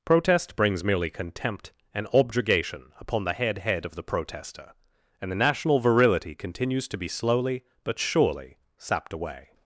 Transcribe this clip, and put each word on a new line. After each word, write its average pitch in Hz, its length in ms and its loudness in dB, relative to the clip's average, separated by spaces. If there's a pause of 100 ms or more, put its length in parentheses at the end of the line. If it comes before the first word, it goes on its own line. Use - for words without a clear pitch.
Protest 170 520 2
brings 101 280 2
merely 90 280 0
contempt - 600 -8 (200)
and 104 200 -6
objurgation 110 880 2
upon 107 260 -2
the 90 80 -2
head 110 260 -2
head 90 260 -2
of 85 100 -8
the 85 80 -8
protester, - 720 -8 (480)
and 92 100 -6
the 92 40 -2
national 139 440 2
virility 113 540 4
continues 127 540 -4
to 104 100 -6
be 87 100 -6
slowly 123 560 -2 (200)
but - 160 -4
surely 71 580 0 (200)
sapped - 360 -4
away. 76 380 -10 (140)